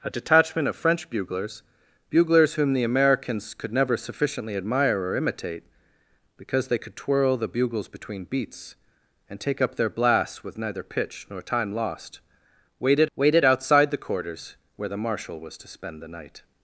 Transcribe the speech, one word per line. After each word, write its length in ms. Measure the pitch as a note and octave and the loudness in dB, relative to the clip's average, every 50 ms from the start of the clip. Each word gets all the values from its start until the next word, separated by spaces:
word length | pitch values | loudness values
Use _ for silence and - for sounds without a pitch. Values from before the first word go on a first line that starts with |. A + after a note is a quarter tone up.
| - | -8
A 60 | G#2+ | -6
detachment 580 | - A#2+ - - D#3+ D#3+ D#3+ - - E3+ D3 | -8 -6 2 6 6 6 6 6 -2 -2 -2
of 80 | A#2+ F#2+ | -2 -4
French 340 | - - E3 E3+ E3 - _ | 0 2 2 2 2 -4 _
buglers 520 | - G#2 F#2+ - F#2 F#2 G2+ G#2+ - - _ _ _ _ _ _ _ _ _ _ | -4 -4 -4 -2 -4 -4 -4 -6 -10 -14 _ _ _ _ _ _ _ _ _ _
buglers 460 | C#3+ D#3+ E3+ D#3+ E3 E3 D#3+ D3 - | 2 2 4 6 6 6 6 6 4
whom 180 | D#3 D3 C#3 C3+ | 0 0 2 2
the 100 | C3 A#2+ | 2 0
Americans 680 | A#2 B2 C3+ C#3 C#3 C3+ C3 - - A#2 G#2 G2 - - | 2 2 2 4 4 4 2 0 -6 -6 -6 -6 -10 -12
could 180 | - - G#2+ | -10 -10 -4
never 240 | G#2+ C3 C3+ B2+ A#2+ | 0 0 2 2 0
sufficiently 600 | - - - - - D3+ C#3 - C3 A2 A2 G2+ | -2 -2 -10 -4 -2 -2 -2 -2 -6 -8 -4 -6
admire 420 | G2 F2+ G#2+ B2 C3+ C#3+ B2+ A2 | -4 -2 -2 0 0 2 2 0
or 180 | G2 F#2 F#2 G2 | 0 -2 -2 -2
imitate, 480 | B2 D#3 C3 - - - F2 E2 E2+ _ _ _ _ _ _ _ _ _ _ _ _ _ _ _ | -2 -2 -4 -4 -4 -8 -8 -8 -8 _ _ _ _ _ _ _ _ _ _ _ _ _ _ _
because 300 | _ - - - C3 B2 | _ -8 -2 -2 -2 0
they 120 | - B2 A2+ | 0 -2 -2
could 160 | - A2+ - | -2 -10 -14
twirl 420 | - - - C#3 C#3 C#3 C3 C3 | -10 -2 0 0 2 4 2 2
the 100 | A#2+ A2+ | 0 -2
bugles 400 | F#2 F2 A#2+ B2+ A#2+ A#2 A2 G2 | -4 0 0 0 0 0 -4 -6
between 380 | - - - - - G#2 G2 F2+ | -6 -12 -14 -10 -10 -8 -10 -6
beats 500 | - C3+ C3+ A2+ - - - - - - _ _ _ _ _ _ _ _ _ _ _ | -4 -4 -4 -4 -6 -10 -18 -18 -18 -20 _ _ _ _ _ _ _ _ _ _ _
and 100 | G#2 G2+ | -14 -6
take 220 | - C#3+ C3+ - | -4 -4 0 0
up 140 | C3+ A#2+ - | 0 0 2
their 140 | - A#2 G#2+ | -2 -2 -2
blasts 540 | - A#2 A#2+ A#2+ A#2 G2+ E2 - - - - | 0 2 4 4 4 4 2 -2 -8 -12 -12
with 140 | G2 - | -12 -8
neither 260 | G#2+ A2+ G#2+ F#2 F#2 - | -6 -6 -6 -6 -8 -10
pitch 440 | _ - C3 A2 - - - - _ | _ -4 -4 -4 -4 -8 -18 -14 _
nor 120 | G2+ F#2 | -12 -12
time 320 | - - B2 A#2+ A2+ G#2 G2+ | -6 -2 -2 -2 -2 -2 -2
lost 460 | A2+ A2+ F#2+ D#2+ - - - - - _ _ _ _ _ _ _ _ _ _ _ _ | -2 -2 -4 -4 -8 -14 -20 -20 -20 _ _ _ _ _ _ _ _ _ _ _ _
waited 320 | B2+ C3 C#3+ C#3 D#3 - _ | 2 2 4 4 4 2 _
waited 300 | - C#3 D3 D3 E3 D3+ | 2 2 4 6 6 6
outside 460 | C3 C3 - - - D3+ C#3+ C#3+ C#3+ | 6 4 4 2 4 6 6 6 4
the 60 | D3 | 0
quarters 600 | C#3 - - G#2 F#2 E2 E2+ E2 - - - - _ _ _ _ | -6 -4 -4 -4 -4 -4 -6 -8 -10 -12 -18 -20 _ _ _ _
where 140 | - G#2 F#2+ | -6 -6 -4
the 80 | G2 | -4
marshal 420 | G#2 A2 A#2 G#2+ F#2 - - E2+ D#2+ | -2 -2 -2 -2 -4 -4 -10 -10 -10
was 180 | D#2+ D#2+ - | -10 -12 -14
to 120 | - - - | -16 -18 -20
spend 340 | - - - F2+ D#2+ D#2 D#2 | -16 -12 -12 -12 -10 -12 -12
the 40 | |
night. 360 | D#2+ E2+ E2+ D2+ C#2+ _ - _ _ _ _ | -12 -12 -14 -14 -16 _ -20 _ _ _ _